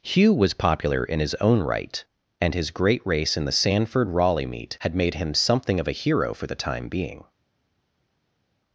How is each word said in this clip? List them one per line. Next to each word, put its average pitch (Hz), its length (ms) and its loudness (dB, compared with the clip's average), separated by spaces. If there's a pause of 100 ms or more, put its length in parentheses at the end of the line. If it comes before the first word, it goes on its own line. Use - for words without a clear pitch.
Hugh 208 300 6
was 101 220 2
popular 76 480 0
in 78 160 -2
his 76 160 -2
own 110 260 4
right, 57 420 -4 (360)
and 87 160 0
his 80 160 -2
great 101 340 0
race 78 320 0
in 78 80 -2
the 67 60 -2
Sanford 110 580 0
Raleigh 87 380 2
meet 58 340 -12
had 82 140 -4
made 87 180 0
him 78 220 -4
something 117 440 0
of 78 80 -2
a 76 100 -4
hero 85 360 -2
for - 140 -8
the - 80 -8
time 60 320 -6
being. - 380 -8 (1500)